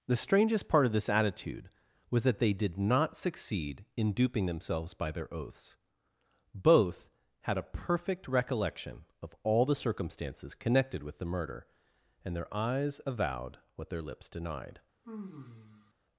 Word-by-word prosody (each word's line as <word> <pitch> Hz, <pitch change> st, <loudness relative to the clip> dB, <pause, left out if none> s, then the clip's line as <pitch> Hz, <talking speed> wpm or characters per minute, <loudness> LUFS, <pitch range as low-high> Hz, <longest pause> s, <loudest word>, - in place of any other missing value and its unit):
The 125 Hz, -1 st, +3 dB
strangest 215 Hz, -, +4 dB
part 150 Hz, -4 st, +6 dB
of 120 Hz, -, +1 dB
this 110 Hz, -1 st, +1 dB
attitude 105 Hz, -2 st, 0 dB, 0.4 s
was 120 Hz, -2 st, +2 dB
that 125 Hz, -5 st, +3 dB
they 110 Hz, -4 st, +4 dB
did 95 Hz, -2 st, -2 dB
not 125 Hz, +10 st, +3 dB
succeed 100 Hz, -, -4 dB
in 110 Hz, -2 st, +1 dB
duping 120 Hz, -2 st, +2 dB
themselves 80 Hz, -1 st, -3 dB
by 80 Hz, -2 st, -3 dB
their -, -, -7 dB
oaths. -, -, -8 dB, 0.8 s
Both 100 Hz, -, +5 dB, 0.3 s
had -, -, -1 dB
a -, -, -2 dB
perfect 175 Hz, +2 st, -3 dB
recollection 125 Hz, -3 st, -1 dB, 0.2 s
of -, -, -12 dB
all 110 Hz, +3 st, +5 dB
the 145 Hz, +1 st, +3 dB
circumstances 110 Hz, -10 st, -4 dB
connected 130 Hz, -, +2 dB
with 75 Hz, 0 st, -11 dB
the 90 Hz, -, -5 dB
murder, 85 Hz, -9 st, -5 dB, 0.6 s
and 90 Hz, -3 st, -4 dB
their 85 Hz, -, -6 dB
eyes 130 Hz, +7 st, -1 dB
avowed 70 Hz, -, -3 dB, 0.2 s
what -, -, -10 dB
their 85 Hz, -, -4 dB
lips 75 Hz, -, -10 dB
denied. 85 Hz, -2 st, -8 dB
110 Hz, 145 wpm, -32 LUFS, 85-130 Hz, 0.8 s, part